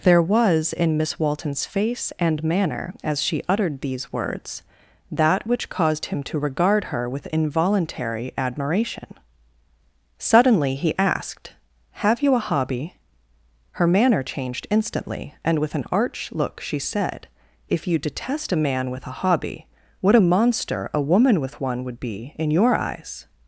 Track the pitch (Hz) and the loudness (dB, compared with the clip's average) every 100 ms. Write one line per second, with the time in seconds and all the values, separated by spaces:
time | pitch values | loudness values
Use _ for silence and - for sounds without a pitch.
0 | 185 175 170 220 226 160 156 - 165 156 | 6 4 4 2 4 2 0 0 0 2
1 | 156 - 151 151 147 147 - 196 220 240 | -2 -2 -2 -2 -4 -4 -4 -2 -2 -2
2 | - - 170 156 160 180 180 123 - - | -6 -2 0 2 0 0 0 -2 -8 -8
3 | 160 147 - 151 - 202 185 139 139 127 | -4 -2 -2 -2 0 0 0 -2 -4 -6
4 | - 127 90 - - - _ _ _ _ | -6 -4 -4 -6 -8 -14 _ _ _ _
5 | _ 151 156 190 214 240 - - 160 151 | _ 0 2 2 0 -4 -4 0 0 0
6 | - 143 - 151 143 131 180 208 - 127 | -2 -4 -2 -2 -2 0 2 2 0 -4
7 | 123 135 - 160 156 156 180 208 160 - | -4 -6 -2 0 0 2 2 2 0 -4
8 | 117 113 127 - 131 131 139 180 233 - | -4 -4 -4 -4 -4 -2 -2 0 -2 -6
9 | - - _ _ _ _ _ _ _ _ | -14 -18 _ _ _ _ _ _ _ _
10 | _ _ - 226 247 202 139 135 160 - | _ _ 4 6 6 4 2 0 -2 0
11 | 190 - - - - _ _ _ _ - | 0 -2 -6 -14 -18 _ _ _ _ -2
12 | 202 233 285 247 - 156 131 123 156 _ | 0 2 2 2 2 -2 0 -4 -6 _
13 | _ _ _ _ _ _ _ - 170 185 | _ _ _ _ _ _ _ 0 4 4
14 | 254 175 131 - 127 127 - 214 214 - | 4 2 0 -6 -6 -8 0 0 0 -6
15 | - - 143 - - 160 147 151 - 190 | -4 -8 -8 -4 -2 0 0 -2 -2 -2
16 | 254 - - 160 143 - - 143 - 208 | -2 -6 -8 -2 -4 -4 -6 -4 -2 -2
17 | 175 - - _ _ _ _ 170 - 165 | -2 -6 -16 _ _ _ _ -2 0 -2
18 | 156 - - 302 - 165 151 131 127 127 | -2 -6 -6 -6 -2 0 0 0 -4 -6
19 | 127 127 185 175 - - - _ _ _ | -8 -4 0 0 0 -10 -16 _ _ _
20 | 190 226 180 180 240 233 - 101 98 147 | 4 6 6 4 2 0 -4 -4 -2 -2
21 | 143 190 262 190 131 - 135 123 127 120 | 2 4 6 4 0 -4 -4 -2 -6 -6
22 | 123 104 131 - 156 156 247 - 107 - | -6 -6 -10 -4 0 4 4 2 -2 -6
23 | - - - _ | -12 -16 -16 _